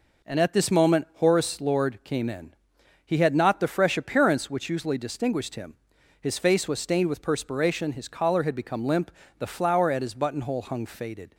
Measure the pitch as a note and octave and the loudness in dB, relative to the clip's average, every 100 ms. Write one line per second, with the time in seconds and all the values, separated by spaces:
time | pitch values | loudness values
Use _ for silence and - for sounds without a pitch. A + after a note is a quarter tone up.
0 | _ _ - C#3 F3 G#3 - F3+ D#3+ E3 | _ _ -4 0 2 2 2 4 6 4
1 | - _ E3 E3+ D#3 - C#3+ C#3 C3+ A2 | 0 _ 4 4 0 -4 -2 0 0 -4
2 | - C3+ A#2 F#2+ D#2 _ _ _ _ _ | -8 -4 -4 -6 -14 _ _ _ _ _
3 | _ D#3+ E3 C#3+ F3 G3 E3+ - F#3+ - | _ 2 4 6 4 2 -2 2 2 2
4 | - C4 C4 - - C#3 - E3 D#3 C3+ | -2 2 4 2 -2 -8 -4 -6 -4 -4
5 | A#2 - B3 F3+ - - E2+ - _ _ | -6 -4 -2 -2 -6 -10 -14 -18 _ _
6 | _ _ C#3 - F3+ F#3 - C#3 - F3 | _ _ -6 0 2 2 0 -6 -2 0
7 | F3 D3 - D3 - C3+ E3 E3 D#3+ C3 | 0 -2 -2 -4 -4 -2 0 0 -6 -6
8 | - - E3 F3+ D3+ B2+ - A#2 B2 E3 | -12 -2 0 0 -2 -4 -8 -6 0 0
9 | E3+ _ - _ A#2+ - F3 F3 E3+ C3 | -2 _ -20 _ -12 -2 0 2 2 0
10 | B2 A#2 C#3+ C#3+ B2+ C3 - B2+ A2+ - | -4 -4 -4 -4 -6 -6 -6 -6 -6 -8
11 | A2+ G#2+ F2 | -12 -10 -16